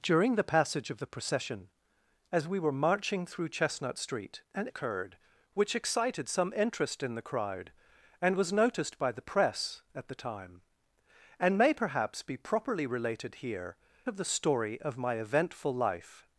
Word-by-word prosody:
During 185 +8 +6
the 205 -3 +4
passage 160 -4 +3
of - - -6
the - - -7
procession, 95 -1 -3 0.6
as 170 -3 +2
we 195 +2 -1
were 155 -4 +2
marching 180 +6 +2
through 170 -1 -4
Chestnut - - -1
street, 430 - -6
an - - -2
occurred - - -5 0.4
which 205 +3 +3
excited 235 +1 0
some 180 0 +1
interest 210 -7 0
in 125 -4 -3
the 115 - -6
crowd, 95 -4 -4 0.5
and 185 +1 +5
was 195 0 +2
noticed 215 -7 +3
by - - +1
the - - -11
press - - +1
at - - -10
the - - -8
time, 95 -6 -9 0.8
and 180 +2 +5
may 270 +7 +8
perhaps 280 - -1
be - - -7
properly 215 -9 -1
related 120 -3 -3
here 90 -9 -7 0.3
of 245 -5 -3
the 185 - -3
story 115 -10 +1
of 145 -5 -4
my 125 -1 0
eventful 140 +5 0
life. 85 -9 -2
160 Hz, 165 wpm, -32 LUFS, 120-200 Hz, 0.8 s, may